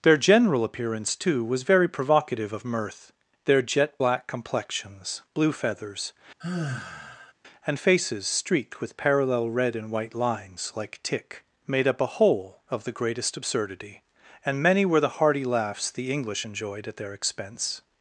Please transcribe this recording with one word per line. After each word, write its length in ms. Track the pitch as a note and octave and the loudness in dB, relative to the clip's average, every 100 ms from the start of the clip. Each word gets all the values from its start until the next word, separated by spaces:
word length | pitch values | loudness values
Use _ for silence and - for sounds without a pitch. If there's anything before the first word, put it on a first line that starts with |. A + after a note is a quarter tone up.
Their 140 | D#3+ D#3 | 6 6
general 460 | F3+ A3 A#3 C3 | 8 6 6 2
appearance, 520 | A2+ - A#2 A2 A#2 | 0 -2 -4 -4 -6
too, 300 | - F#3 C3+ | -4 -2 0
was 160 | A2+ B2+ | 0 -2
very 260 | C3 F#3+ F3 | 4 4 4
provocative 640 | - C3+ D3+ D3 A2+ G#2 | 0 4 4 4 -6 -4
of 120 | G#2+ | -6
mirth. 460 | A#2+ A#2 G#2 - - _ _ _ | -4 -4 -4 -10 -20 _ _ _
Their 160 | - C#3 | 4 4
jet 380 | C3 C#3+ D3 _ | 4 2 2 _
black 320 | B2+ B2+ - | 0 0 -4
complexions, 960 | C3 - B2 G#2 - G2 G2 F#2 - _ | -10 -4 -6 -4 -10 -10 -14 -12 -12 _
blue 160 | D3+ D#3 | 0 0
feathers, 640 | - A#2+ G2+ G#2+ G2 - _ - - E3+ F3+ D3 B2 - - - - - _ - _ - | 2 -4 -4 -10 -10 -12 _ -20 -12 -6 -4 -4 -6 -10 -16 -18 -20 -20 _ -20 _ -6
and 140 | C#3+ | 0
faces 480 | - F3+ - G#2+ F#2+ | 2 2 0 -6 -4
streaked 560 | - - D#3+ A2+ - | -6 0 -2 -2 -10
with 140 | A#2+ - | -10 -2
parallel 500 | D3 C#3 C3 A#2+ A#2 | 2 2 2 0 0
red 260 | A#2 B2+ | 0 -2
and 160 | A2 A2 | -2 -6
white 240 | A2 A2 | -6 -6
lines, 560 | A#2 A#2+ G#2+ G2 F2+ - | -2 -2 -2 -8 -12 -10
like 260 | A2 G#2 - | -8 -10 -10
tick, 420 | - B2 _ - _ _ - | -6 -6 _ -20 _ _ -2
made 220 | C3+ C3 | 2 2
up 140 | B2 | 2
a 140 | C3 - | -2 4
whole 420 | G#3+ A2+ F#2+ - _ | 4 4 -4 -18 _
of 140 | A#2+ | -6
the 80 | B2 | -6
greatest 460 | A2+ A#2 A#2 - - | -4 -4 -2 -6 -6
absurdity, 640 | - B2+ G#2 F#2 G2+ G2 _ _ - - | -4 -4 -4 -8 -16 -20 _ _ -20 -8
and 180 | - C#3 | -4 2
many 220 | E3 F#3+ | 4 4
were 160 | G3 D#3+ | 4 4
the 160 | C#3+ - | 2 2
hearty 280 | D#3 C#3+ | 2 2
laughs 460 | B2+ A#2+ G#2 G2+ - | 0 0 -2 -4 -8
the 200 | - C3 | -6 -4
English 340 | C#3+ A#2 G2+ | -4 -4 -6
enjoyed 460 | A#2 G2 G#2+ G2+ A2 | -8 -8 -8 -8 -12
at 80 | - | -10
their 160 | G#2 | -12
expense. 680 | G2+ - - G2+ A#2 - - _ _ | -6 -6 -6 -12 -8 -8 -8 _ _